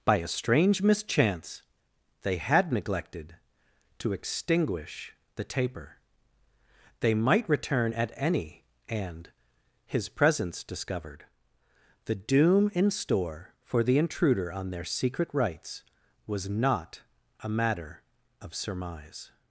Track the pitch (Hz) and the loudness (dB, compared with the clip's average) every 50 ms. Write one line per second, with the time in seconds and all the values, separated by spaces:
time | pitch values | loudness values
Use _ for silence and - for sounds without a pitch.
0 | _ - 110 92 82 - - - - - 117 139 175 196 202 - 190 208 208 208 | _ 4 4 4 2 -4 -6 -4 0 2 4 4 6 4 4 4 4 4 2 2
1 | - - - 156 123 107 92 82 - - - - _ _ _ _ _ _ _ _ | 0 -2 2 2 2 2 2 -4 -8 -14 -16 -16 _ _ _ _ _ _ _ _
2 | _ _ _ _ - 101 95 82 87 104 143 175 190 170 131 104 87 - 95 85 | _ _ _ _ -2 -2 -2 -2 0 4 4 4 4 4 -2 -2 0 -2 -2 -2
3 | - - - 85 76 78 85 _ _ _ _ _ _ _ _ _ _ _ _ _ | -4 -6 -12 -12 -12 -12 -18 _ _ _ _ _ _ _ _ _ _ _ _ _
4 | - 113 98 - - - - - - - 165 175 165 120 92 80 78 - - - | -2 -2 -2 -2 -4 -8 -8 -6 -2 0 0 2 2 0 -2 -4 -6 -10 -12 -14
5 | - - - _ _ _ _ - - _ - 139 127 127 127 - 71 73 - _ | -14 -16 -18 _ _ _ _ -10 -8 _ -2 -2 -2 -2 -4 -10 -14 -14 -18 _
6 | _ _ _ _ _ _ _ _ _ _ _ _ _ _ _ _ _ _ _ _ | _ _ _ _ _ _ _ _ _ _ _ _ _ _ _ _ _ _ _ _
7 | - 117 110 107 113 127 160 233 - - 156 135 - - 147 127 117 113 - 113 | 0 2 2 2 4 4 4 2 4 0 0 0 0 -2 0 0 0 0 0 -2
8 | 117 110 - - 135 160 180 117 82 78 - _ _ _ _ _ _ - 117 107 | -4 -4 -4 -4 -2 0 0 -2 -4 -6 -12 _ _ _ _ _ _ -6 -4 -4
9 | 98 90 82 82 82 - _ _ _ _ _ _ _ _ _ _ _ _ - 120 | -4 -6 -8 -10 -14 -16 _ _ _ _ _ _ _ _ _ _ _ _ -4 -4
10 | 104 - _ - 147 156 147 - 104 87 85 - - - 85 - - - 92 87 | -4 -4 _ 2 2 2 4 2 -4 -6 -6 -10 -10 -10 -10 -10 -6 -6 -6 -6
11 | 78 76 71 73 - _ _ _ _ _ _ _ _ _ _ _ _ _ _ _ | -6 -10 -16 -18 -20 _ _ _ _ _ _ _ _ _ _ _ _ _ _ _
12 | _ - 113 98 98 - 135 135 156 170 190 202 208 208 202 175 190 208 - - | _ -6 -6 -6 -2 2 4 6 6 8 6 6 4 2 2 2 2 2 0 -2
13 | - - 123 98 90 82 78 78 87 - _ _ _ _ - 120 113 120 131 139 | -2 0 0 0 0 -2 -6 -10 -14 -20 _ _ _ _ 0 2 4 4 4 4
14 | 165 160 - - 185 147 123 98 90 82 87 95 95 92 92 87 85 - - - | 2 0 0 2 4 4 4 4 0 -2 -4 -4 -4 -4 -6 -6 -6 -6 -4 -2
15 | - 127 127 - 170 - - 143 123 92 80 80 - - - - _ _ _ _ | -2 -2 0 -2 -4 -2 0 0 0 0 -2 -6 -14 -16 -16 -16 _ _ _ _
16 | _ _ _ _ _ - 104 98 90 98 101 107 123 135 123 90 80 - - - | _ _ _ _ _ -6 -4 -4 -2 -2 -2 0 2 2 2 0 -2 -10 -18 -20
17 | _ _ _ _ _ _ _ _ - 110 107 113 117 113 104 87 80 76 80 - | _ _ _ _ _ _ _ _ -6 -4 -2 0 0 0 0 -2 -6 -12 -14 -18
18 | _ _ _ _ _ _ _ _ - 85 - - - 110 95 92 92 87 85 78 | _ _ _ _ _ _ _ _ -14 -12 -10 -8 -6 -6 -6 -4 -6 -6 -8 -10
19 | 76 78 - - - - _ _ _ _ | -14 -16 -18 -18 -18 -20 _ _ _ _